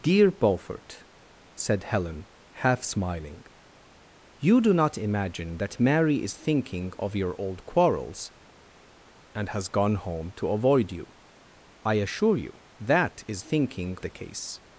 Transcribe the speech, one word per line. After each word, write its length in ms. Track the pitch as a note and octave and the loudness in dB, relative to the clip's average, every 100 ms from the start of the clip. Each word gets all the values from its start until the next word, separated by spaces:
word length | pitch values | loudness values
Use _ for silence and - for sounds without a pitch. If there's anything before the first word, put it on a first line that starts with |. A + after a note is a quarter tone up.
Dear 300 | D#3 G3 G3 | 4 6 6
Beaufort," 720 | F#3 A2 F2+ - - - - - - - - - | 6 2 2 -4 -14 -14 -20 -20 -20 -20 -20 -20
said 300 | - - G#2 | -8 -2 -2
Helen, 420 | - G#2+ E2+ D#2 - - - | 0 -2 -2 -8 -14 -20 -20
half 320 | - C3 B2+ | -2 0 0
smiling," 640 | - G#2+ F2+ F2 D2+ D2+ - - - - - - - - - - | -2 -2 -2 -4 -8 -16 -20 -20 -20 -20 -20 -20 -20 -20 -20 -2
you 200 | D3+ B3 | 4 4
do 140 | A3+ | 6
not 240 | F3 D3+ - | 4 2 0
imagine 640 | G#2 G#2 F#2+ F2 E2 E2 | -2 0 -2 -4 -8 -6
that 200 | G2+ - | -6 2
Mary 440 | B2 D#3 D#3+ C#3+ | 4 4 2 0
is 100 | - | -2
thinking 580 | - - D3+ - F2+ F#2 - | -4 0 0 -2 -6 -8 -6
of 180 | G2+ | -4
your 240 | G#2 F#2 - | -2 -2 -4
old 260 | G2 F#2 | -6 -8
quarrels, 680 | - E3+ F3 E2 B1 - - - - - - - - - - - - | -2 2 2 2 -4 -10 -14 -16 -20 -20 -20 -20 -20 -20 -20 -20 -12
and 160 | G#2+ G2 | -8 -6
has 200 | G#2+ F#2 | -6 -2
gone 260 | G2+ G#2 | 2 2
home 380 | G#2 F#2 E2 E2+ | 0 -4 -8 -8
to 140 | - E2 | -6 -2
avoid 420 | G#2+ B2+ C#3 F#2+ | 2 4 4 2
you. 160 | E2+ - - - - - - - - | -6 -12 -20 -20 -20 -20 -20 -20 -6
I 80 | - | 0
assure 400 | G#2+ G3 - A3 | 0 0 0 2
you 240 | G3 - - - - | 2 -2 -12 -20 -10
that 420 | G#2+ E3 D#3 - - | 0 2 2 -4 -10
is 180 | G2 | -10
thinking 580 | - D#3 B2+ - F2+ F2+ | -2 0 0 -2 -6 -6
the 80 | E2+ | -10
case." 500 | - E2+ - - - - | -10 -12 -10 -10 -12 -18